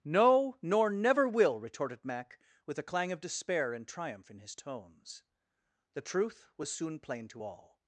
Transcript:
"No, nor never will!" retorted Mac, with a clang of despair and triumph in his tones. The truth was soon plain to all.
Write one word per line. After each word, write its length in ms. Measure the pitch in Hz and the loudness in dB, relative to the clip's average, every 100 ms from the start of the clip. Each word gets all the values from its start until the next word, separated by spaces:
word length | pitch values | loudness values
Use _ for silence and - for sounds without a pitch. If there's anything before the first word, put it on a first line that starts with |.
"No, 540 | 143 175 240 262 269 - | 2 6 8 8 4 -4
nor 280 | 170 208 220 | 2 4 4
never 380 | 202 226 269 254 | 2 4 4 4
will!" 320 | 226 180 110 | 6 4 4
retorted 440 | 117 - 139 120 | -8 -6 -6 -4
Mac, 360 | 131 123 123 - _ _ | -8 -8 -8 -20 _ _
with 120 | - 147 | -8 -8
a 60 | |
clang 280 | 147 175 180 | -4 -4 -2
of 100 | 175 | -4
despair 520 | 180 - - 175 127 | -8 -8 -2 0 0
and 140 | 117 113 | -4 -10
triumph 420 | - 165 101 - | -8 -8 -10 -14
in 100 | 104 | -18
his 160 | 104 | -16
tones. 680 | - 143 127 87 80 - - _ _ _ _ _ _ _ | -14 -10 -12 -12 -20 -18 -20 _ _ _ _ _ _ _
The 80 | 147 | -10
truth 480 | - 185 220 - _ - | -4 -2 -2 -4 _ -10
was 140 | 151 | -8
soon 280 | - 160 151 | -6 -6 -8
plain 280 | - 120 113 | -8 -10 -10
to 140 | 120 | -10
all. 360 | 107 90 - _ | -10 -12 -20 _